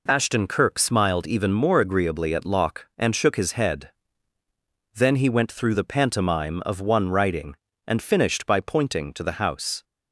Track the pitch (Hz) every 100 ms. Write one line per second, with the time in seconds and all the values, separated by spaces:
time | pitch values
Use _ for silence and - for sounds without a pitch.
0 | - 139 - 117 98 - 127 - - 117
1 | 98 90 85 110 98 101 156 175 98 95
2 | 85 80 80 80 90 98 80 - - -
3 | 117 110 151 - 90 - 104 73 - _
4 | _ _ _ _ _ _ _ _ _ 107
5 | 127 139 135 117 117 - 117 104 92 143
6 | 135 104 90 82 76 85 - 95 98 110
7 | 92 95 98 82 71 - _ _ - 117
8 | - 196 101 - - 101 - 160 139 82
9 | 73 - 82 82 98 69 - - _ _
10 | _